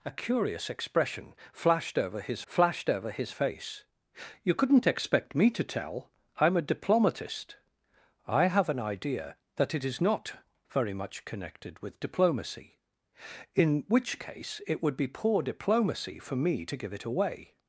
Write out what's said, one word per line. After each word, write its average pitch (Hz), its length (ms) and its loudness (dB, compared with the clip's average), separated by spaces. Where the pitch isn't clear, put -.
A 131 80 -6
curious 190 580 -2
expression - 680 -2
flashed - 440 2
over 98 240 -2
his 113 260 -4
flashed - 420 2
over 104 220 0
his 120 200 -6
face. - 540 -6
'You 180 120 2
couldn't 254 340 6
expect - 480 0
me 202 160 6
to - 120 -2
tell; 87 460 -6
I'm 175 180 4
a 170 60 4
diplomatist.' - 920 0
'I 143 220 2
have 180 220 2
an 131 100 -2
idea 104 580 -4
that - 180 0
it 135 100 -2
is 131 180 -4
not - 360 -2
very 110 240 0
much 98 300 -8
connected 92 560 -10
with - 200 -12
diplomacy.' - 800 -2
'In 151 340 4
which 247 300 2
case - 480 -12
it - 160 -2
would 143 140 0
be 135 120 0
poor 214 340 0
diplomacy 165 760 0
for - 180 -6
me 127 300 0
to 143 100 -6
give 101 180 -8
it 98 100 -10
away. 147 500 -4